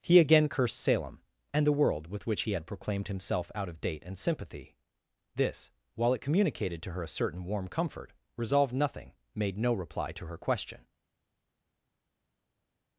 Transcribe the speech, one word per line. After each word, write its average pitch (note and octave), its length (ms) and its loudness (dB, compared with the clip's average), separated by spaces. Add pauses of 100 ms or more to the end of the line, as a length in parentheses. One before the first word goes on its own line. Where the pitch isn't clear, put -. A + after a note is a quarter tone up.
He E3+ 140 8
again D#3 320 8
cursed - 300 0
Salem D#2 420 0 (320)
and D3+ 140 2
the D3 120 2
world D#2+ 280 2
with G2 180 -8
which G#2+ 180 -2
he G#2+ 80 -2
had E2+ 140 -2
proclaimed G2+ 420 -4
himself F#2+ 460 -2
out G2 160 -4
of E2 120 -10
date D#2+ 240 -4
and F#2 120 -6
sympathy. - 600 -4 (580)
This, - 340 -2 (260)
while A#2+ 180 2
it B2 80 -2
communicated C3+ 640 0
to F2 100 -6
her F2 100 -4
a D#2+ 40 -4
certain F#2 360 -2
warm F#2 240 -4
comfort, - 460 -6 (240)
resolved B2 360 2
nothing, C3+ 400 -4 (220)
made G2+ 220 0
no A#2+ 160 2
reply F2 400 -4
to E2 140 -8
her E2 100 -8
question. - 500 -4 (2000)